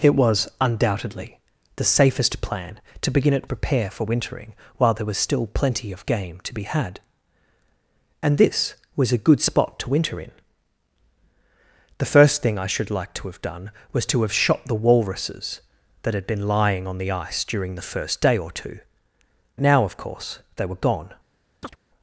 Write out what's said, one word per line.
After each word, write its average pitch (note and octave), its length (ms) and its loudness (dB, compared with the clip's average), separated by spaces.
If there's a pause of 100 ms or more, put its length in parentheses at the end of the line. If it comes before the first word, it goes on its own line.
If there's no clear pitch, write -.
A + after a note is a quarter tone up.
It D3 140 6
was A#2 320 2 (120)
undoubtedly A2 760 -2 (380)
the - 80 -4
safest - 580 2
plan F2+ 400 -8 (200)
to C#3 100 -2
begin C#3 240 2
at - 160 -6
prepare A#2 440 -2
for - 160 -6
wintering A2 480 -6 (240)
while A#2 160 4
there A2 140 -4
was G#2 100 -4
still B2 300 -2
plenty A#2 460 -2
of - 140 -14
game F#2 360 -4
to - 100 -10
be G#2+ 100 -6
had; G2 360 -4 (1200)
and D3 160 2
this - 380 2 (220)
was B2 160 0
a A2+ 120 -2
good D3+ 160 6
spot - 380 -2
to - 120 -6
winter D3 280 -2
in. - 140 -14 (1700)
The - 120 -4
first C#3+ 320 8
thing G#2+ 160 0
I F#2+ 80 -4
should G2+ 240 -4
like F#2 220 -4
to - 160 -10
have - 120 -14
done F2 300 -8 (220)
was A#2+ 140 0
to A#2+ 160 2
have G#2 100 0
shot - 320 0
the A2 180 -2
walruses A2+ 760 2 (420)
that A2 120 -2
had F#2+ 120 -4
been G2+ 220 -2
lying G#2 360 2
on F#2 140 -6
the F#2+ 140 -2
ice F2 320 -6
during F#2 320 -4
the F2 120 -10
first - 320 -6
day B2+ 160 4
or E2 140 -6
two; - 300 -12 (800)
now, C#3 240 6
of F#2 140 -4
course, - 400 -10 (200)
they G2+ 80 -2
were F#2 180 -6
gone. G2 300 -2 (880)